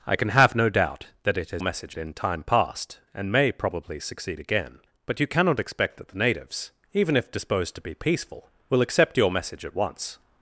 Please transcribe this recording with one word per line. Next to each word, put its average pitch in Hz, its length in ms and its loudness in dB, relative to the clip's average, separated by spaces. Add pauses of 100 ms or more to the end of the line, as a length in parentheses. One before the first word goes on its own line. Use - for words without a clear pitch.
"I 101 80 2
can 107 140 0
have 123 260 6
no 117 140 4
doubt 87 380 0 (160)
that 101 140 0
it 85 140 -6
has 87 120 -6
message - 360 -6
in 80 180 -8
time 87 280 -4
past, - 580 0 (140)
and 98 180 -4
may 135 200 2
probably 85 480 -6
succeed - 400 -8
again, 85 400 -4 (260)
but - 140 -6
you 139 80 0
cannot 165 320 2
expect - 380 -2
that - 100 -16
the 92 100 -10
natives, 107 540 -2 (220)
even 165 220 2
if 120 140 2
disposed 95 460 -2
to - 60 -12
be 78 120 -8
peaceful, - 560 -4 (200)
will 127 120 4
accept - 360 4
your 101 120 6
message 90 340 -4
at 73 120 -10
once. - 420 -4 (240)